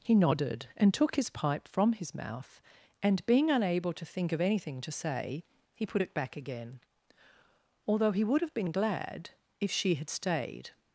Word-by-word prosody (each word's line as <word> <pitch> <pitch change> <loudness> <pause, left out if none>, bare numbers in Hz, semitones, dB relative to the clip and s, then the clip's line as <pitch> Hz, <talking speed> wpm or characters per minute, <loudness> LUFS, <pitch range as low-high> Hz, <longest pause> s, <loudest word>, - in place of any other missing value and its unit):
He 230 - +5
nodded, 145 - +3
and 200 -2 +6
took 300 +6 +2
his 275 -4 +1
pipe 145 0 -2
from 210 +5 +3
his 175 -10 -9
mouth, 115 +4 -10 0.4
and, 195 -4 +3
being 265 +7 +5
unable 180 - +2
to 165 - -10
think 175 +1 -4
of 165 0 0
anything 175 -9 0
to 155 - -7
say, 145 -1 -4 0.3
he 225 - -4
put 200 -1 0
it 185 - -2
back 130 - -4
again, 125 -3 -9 1.1
although 215 0 +3
he 210 +3 +2
would 280 +8 +3
have 335 -3 -3
been 195 -7 -1
glad 190 -2 -2 0.3
if 200 -2 0
she 185 -4 +2
had 155 +1 -7
stayed. 160 - -3
180 Hz, 180 wpm, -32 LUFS, 150-215 Hz, 1.1 s, and